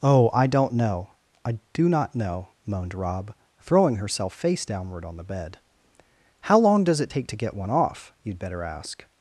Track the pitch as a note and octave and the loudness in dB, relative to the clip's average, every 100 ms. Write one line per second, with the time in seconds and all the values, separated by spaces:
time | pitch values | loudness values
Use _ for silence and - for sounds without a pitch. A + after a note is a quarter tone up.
0 | C#3 C#3 A2+ A#2+ C3 C#3 C3+ A#2+ A2+ F2+ | 6 6 6 4 2 2 2 0 0 -2
1 | F#2+ _ _ _ - A2+ _ - E3+ D#3+ | -8 _ _ _ -8 -8 _ 0 2 2
2 | - A#2+ G2 F2+ G2 _ - G2 F2+ F#2 | -2 -4 -4 -6 -10 _ -6 -6 -6 -6
3 | F#2 F#2 G2+ - _ _ - F3+ F3+ G#2+ | -4 -6 -8 -16 _ _ 2 4 4 0
4 | G#2 - F#2+ - E3+ F3+ - G2 F#2 F2 | -4 -4 -6 -4 -4 -2 -4 -8 -8 -10
5 | E2+ E2+ F2+ F#2+ D#2+ - _ _ _ _ | -12 -12 -10 -10 -10 -16 _ _ _ _
6 | _ _ _ _ - G#3+ A3 G#3 F3 D3+ | _ _ _ _ 4 6 6 4 4 2
7 | D3 C#3 A#2+ A2 A2+ G2 F#2+ C#3+ G#2+ B1+ | 0 -4 -6 -6 -6 -6 -2 0 0 -2
8 | - _ G#2+ F2+ F#2 F2+ E2+ D2+ - - | -20 _ -10 -8 -8 -8 -8 -10 -14 -16
9 | - _ | -20 _